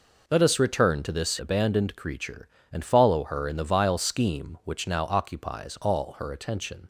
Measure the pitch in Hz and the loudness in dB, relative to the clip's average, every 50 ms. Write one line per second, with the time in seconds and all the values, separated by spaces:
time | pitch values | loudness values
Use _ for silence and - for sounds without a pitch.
0 | _ _ _ _ _ _ 151 165 170 156 - - 131 123 - - 120 92 78 71 | _ _ _ _ _ _ 4 4 6 4 6 4 2 2 4 4 4 4 4 0
1 | 73 - 80 80 82 - - - 67 - 95 101 107 113 101 104 101 95 - - | -4 -4 -4 -2 -2 -2 -4 -6 -4 -2 0 0 2 2 2 2 0 0 -4 -8
2 | - 82 - - - - - - - _ _ _ _ _ - 82 80 - - 123 | -8 -8 -8 -8 -10 -12 -12 -16 -18 _ _ _ _ _ -8 -8 -2 4 6 6
3 | 123 110 87 78 73 - - 73 73 71 78 80 80 78 95 95 101 98 90 87 | 8 8 6 2 -2 -4 -4 -4 -4 -4 -4 -4 -2 2 2 4 4 2 2 0
4 | - - - - 123 101 78 69 - 80 85 - _ - - - - 98 87 80 | -2 -4 -2 0 0 0 -2 -4 -8 -12 -14 -12 _ -8 -8 -6 -4 -2 -2 -2
5 | 80 - 98 98 - - - 78 - - - 55 - 78 - - - 104 98 76 | -2 0 0 -2 -2 -4 -12 -10 -8 -10 -10 -10 -12 -14 -14 -4 0 0 0 0
6 | 65 - - - - 73 71 71 - - 113 98 - - - - - | -2 -6 -10 -10 -10 -10 -8 -8 -6 -6 -6 -6 -6 -8 -12 -12 -14